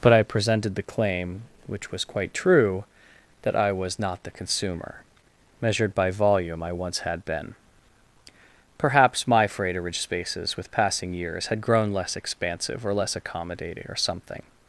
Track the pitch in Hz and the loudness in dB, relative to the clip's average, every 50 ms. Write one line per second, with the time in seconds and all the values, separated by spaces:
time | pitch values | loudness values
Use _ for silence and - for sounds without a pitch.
0 | - 120 117 110 107 - - 110 101 113 110 110 104 107 95 101 95 - - - | 10 10 8 8 6 4 0 0 2 2 2 2 0 -2 -4 -4 -8 -6 -2 -2
1 | 110 101 92 90 90 90 90 101 117 - - - - - 104 101 - - - 92 | 0 0 0 -2 -2 -4 -6 -10 -12 -16 -20 -20 -12 -10 -10 -10 -8 -10 -8 -8
2 | - - - 104 95 - - - - 190 185 151 113 101 95 95 104 _ _ _ | -8 -4 -4 -4 -4 -4 -6 0 4 6 6 6 6 4 0 -2 -8 _ _ _
3 | _ - - - _ _ _ _ - 110 - - 104 101 98 92 92 92 - - | _ -20 -20 -20 _ _ _ _ -4 -2 0 2 2 2 0 0 -4 -4 -4 -4
4 | 107 95 90 - - - - - 98 - - - - 95 87 82 - - - - | -4 -4 -4 -6 -10 -16 -12 -12 -6 -4 -4 -2 -2 -4 -4 -6 -8 -12 -14 -18
5 | - _ _ _ _ _ _ _ _ _ _ _ 120 113 104 - 110 98 - - | -20 _ _ _ _ _ _ _ _ _ _ _ -2 0 2 2 0 0 2 0
6 | 92 92 95 101 104 104 101 95 90 85 82 82 82 85 87 87 90 90 - - | 0 0 2 2 4 4 4 4 2 -2 -6 -6 -6 -6 -4 -4 -6 -6 -6 -6
7 | - 87 85 85 - - 80 78 - 50 - _ _ _ _ - _ _ _ _ | -4 -4 -6 -6 -4 -6 -6 -6 -6 -10 -16 _ _ _ _ -20 _ _ _ _
8 | _ _ _ _ _ - _ - - _ _ _ _ _ _ - - 139 131 143 | _ _ _ _ _ -20 _ -20 -20 _ _ _ _ _ _ 0 0 4 6 6
9 | 131 127 - - - 127 120 113 107 98 - - 101 90 87 90 87 87 82 - | 6 6 4 0 0 4 4 4 4 4 0 -2 -2 -2 -2 -4 -4 -6 -6 -6
10 | - - 90 90 85 - - 90 85 85 - - - - - - 107 98 - - | -6 -4 -4 -4 -4 -6 -8 -6 -6 -6 -6 -8 -10 -4 0 2 2 2 0 -2
11 | 90 90 90 87 87 82 82 90 - - 113 110 110 - 117 113 107 104 101 95 | -4 -6 -4 -4 -4 -6 -6 -6 -4 -4 -4 -2 2 2 4 4 4 2 0 -2
12 | 90 - - 92 - - - _ - 87 85 - - - - - 117 101 101 101 | -2 -4 -6 -8 -6 -8 -6 _ -2 -2 -2 -4 -6 -6 -6 -4 -2 -2 0 0
13 | 98 - - - _ - - 87 85 87 87 - - 85 85 - - - - - | 0 -2 -4 -6 _ -8 -8 -8 -6 -8 -8 -8 -8 -10 -10 -10 -12 -10 -6 -4
14 | - - 90 87 - - - - - - _ _ _ | -4 -4 -4 -6 -10 -12 -14 -14 -14 -18 _ _ _